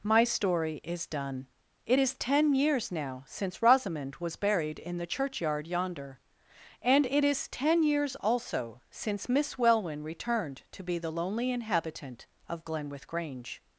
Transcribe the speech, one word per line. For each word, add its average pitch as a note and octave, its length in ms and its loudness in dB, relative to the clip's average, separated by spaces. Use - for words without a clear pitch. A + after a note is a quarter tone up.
My A3 200 6
story E3+ 600 0
is E3+ 220 -4
done. C#3 400 -4
It B3+ 140 4
is C4+ 180 2
ten C#4+ 380 2
years C#4 360 2
now C#3 380 -4
since - 340 -4
Rosamond E3+ 540 4
was E3+ 220 -6
buried E3 420 0
in F3 160 -6
the E3+ 120 -4
churchyard D#3 600 -2
yonder; F3 540 -4
and C#4 240 4
it C#4 180 2
is C#4+ 240 0
ten D#4+ 340 2
years D4 340 2
also C#3 680 -2
since - 380 -4
Miss C#4 280 0
Welwyn G#3+ 460 2
returned D#3+ 600 -4
to - 100 -12
be F3 160 -2
the D#3+ 140 -4
lonely G3+ 360 -2
inhabitant F3 760 -4
of E3 160 -6
Glenwith D3 420 -6
Grange. D3 560 -6